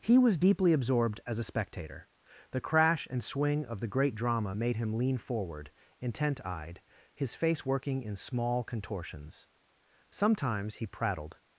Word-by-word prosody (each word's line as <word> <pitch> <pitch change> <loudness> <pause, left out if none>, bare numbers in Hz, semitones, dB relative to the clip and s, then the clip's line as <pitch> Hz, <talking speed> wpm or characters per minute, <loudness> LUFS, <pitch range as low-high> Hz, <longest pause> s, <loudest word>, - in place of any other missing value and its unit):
He 235 +3 +7
was 240 -9 +6
deeply 185 0 +5
absorbed 120 -6 +2
as 115 -1 -1
a - - -1
spectator. 95 -7 -5 0.4
The 130 - -2
crash 160 +1 +4
and 125 -1 -2
swing 145 +5 0
of 115 -4 -8
the 115 - -2
great 135 +2 +1
drama 115 -4 -1
made 115 +3 0
him 110 -1 -2
lean 130 +3 +1
forward, 85 - -5 0.3
intent 135 +3 -2
eyed, 85 -1 -7 0.3
his 140 -5 -2
face 165 -2 0
working 135 0 -1
in 105 -5 -7
small 120 +3 -1
contortions. 95 -10 -8 0.6
Sometimes 130 - +1
he 115 - -5
prattled 95 -8 -4
120 Hz, 155 wpm, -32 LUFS, 105-140 Hz, 0.6 s, He